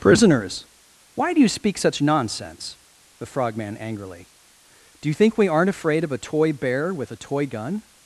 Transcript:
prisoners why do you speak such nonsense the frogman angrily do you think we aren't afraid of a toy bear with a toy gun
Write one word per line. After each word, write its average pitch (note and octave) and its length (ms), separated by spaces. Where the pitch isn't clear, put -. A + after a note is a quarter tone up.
prisoners D3+ 640
why D4+ 180
do F4 80
you B3+ 80
speak - 300
such - 240
nonsense B2 800
the A#2+ 80
frogman A2+ 500
angrily G2+ 520
do D3 100
you D#3 40
think A3 240
we G#3 100
aren't E3+ 220
afraid D#3+ 340
of D#3+ 80
a B2+ 60
toy D#3 360
bear C#3+ 380
with C#3+ 200
a A#2 40
toy C#3+ 300
gun C3 380